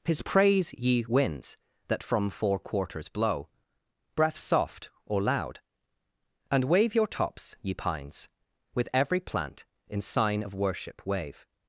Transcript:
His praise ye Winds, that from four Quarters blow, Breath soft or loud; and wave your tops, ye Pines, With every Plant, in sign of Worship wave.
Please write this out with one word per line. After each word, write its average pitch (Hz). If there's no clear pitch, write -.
His 160
praise 196
ye 123
Winds, 113
that -
from 101
four 98
Quarters -
blow, 98
Breath 156
soft -
or 101
loud; 101
and 131
wave 196
your 220
tops, -
ye 95
Pines, 76
With 123
every 143
Plant, -
in 101
sign 107
of 101
Worship 95
wave. 90